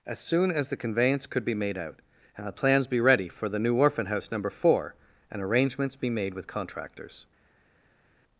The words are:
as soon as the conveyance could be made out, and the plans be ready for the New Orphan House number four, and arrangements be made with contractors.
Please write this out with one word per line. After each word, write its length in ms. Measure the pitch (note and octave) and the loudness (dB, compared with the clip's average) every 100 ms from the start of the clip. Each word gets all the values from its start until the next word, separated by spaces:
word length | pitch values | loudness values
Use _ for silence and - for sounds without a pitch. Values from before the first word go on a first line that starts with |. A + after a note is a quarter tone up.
as 140 | - A#2 | -8 -8
soon 320 | - E3 F#3 | 0 2 2
as 180 | D#3 C3+ | 0 -2
the 80 | A2+ | -4
conveyance 500 | A#2 A2 B2 C#3 - | -2 2 2 2 -2
could 180 | B2+ | -4
be 80 | A2 | -2
made 240 | G#2+ G2+ F2+ | -2 -2 -4
out, 240 | D#2+ - _ _ _ - | -8 -10 _ _ _ -10
and 100 | G#2 | -10
the 40 | |
plans 360 | - C3+ C3+ B2+ | 0 2 4 2
be 120 | B2 | 4
ready 300 | B2 B2 F2+ | 6 4 2
for 200 | - G#2 | -6 -4
the 100 | G#2 | 0
New 160 | A#2 | 2
Orphan 320 | A#2+ C#3+ - G2 | 4 4 2 -2
House 240 | G#2 - | -4 -4
number 180 | A2 G2+ | -6 -6
four, 460 | - E3+ A2+ D2+ - _ _ _ | 2 4 4 0 -14 _ _ _
and 100 | G#2 | -8
arrangements 540 | F#2+ A#2+ C3+ C3 C#3 | 0 2 2 -2 -6
be 140 | - B2 | -4 -4
made 240 | A2+ G2 | -2 -4
with 160 | F#2 F#2 | -6 -6
contractors. 760 | G#2+ F#2+ - D2 - D2+ - - _ _ _ _ _ _ _ _ _ _ | -6 -6 -8 -12 -14 -16 -18 -20 _ _ _ _ _ _ _ _ _ _